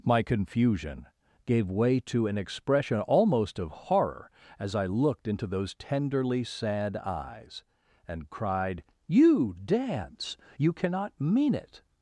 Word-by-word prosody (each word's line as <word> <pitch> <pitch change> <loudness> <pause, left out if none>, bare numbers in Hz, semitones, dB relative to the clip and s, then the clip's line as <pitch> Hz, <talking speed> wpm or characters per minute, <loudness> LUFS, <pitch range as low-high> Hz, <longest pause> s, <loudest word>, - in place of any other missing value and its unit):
"My 120 -2 +4
confusion 100 - 0 0.4
gave 115 -6 +1
way 120 +6 +3
to 115 -1 -1
an 105 0 -2
expression 125 +4 0
almost 175 - +3
of - - -5
horror, - - -1 0.3
as 100 +2 -6
I 100 -3 0
looked 120 +5 0
into 105 +2 -3
those 95 -1 -4
tenderly 135 -3 -1
sad 105 -2 -3
eyes - - -9 0.4
and 80 -3 -10
cried, 95 -4 -3 0.3
'You 255 - +6
dance! 230 - -3 0.2
You 155 +4 +3
cannot 185 +3 -4
mean 235 - +3
it!' - - -12
115 Hz, 130 wpm, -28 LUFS, 100-140 Hz, 0.4 s, You